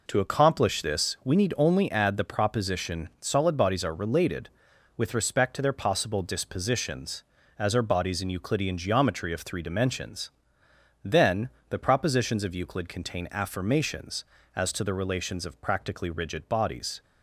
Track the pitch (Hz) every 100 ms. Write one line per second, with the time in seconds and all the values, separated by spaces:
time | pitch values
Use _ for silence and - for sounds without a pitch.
0 | - 104 95 - 156 156 107 - 78 78
1 | - - 127 175 196 - 151 185 196 107
2 | 101 101 101 - 107 113 95 90 - 85
3 | 78 _ - 139 165 143 98 92 87 80
4 | 107 147 175 69 - _ _ _ _ -
5 | 113 120 - - 127 - 139 131 104 95
6 | 113 104 87 92 - 95 92 120 - 67
7 | 67 - _ _ _ - 104 120 110 90
8 | 90 87 92 90 - 104 95 90 92 117
9 | 135 92 87 82 - 90 82 90 127 -
10 | - - - _ _ _ _ _ _ _
11 | 101 147 120 90 127 _ _ 104 - 135
12 | 170 127 113 110 98 90 90 95 87 -
13 | 87 90 87 101 98 - 98 147 - -
14 | - - - - _ - 92 - 101 95
15 | 95 92 - 92 87 - - 98 - -
16 | 87 82 80 80 - 110 101 60 - -
17 | _ _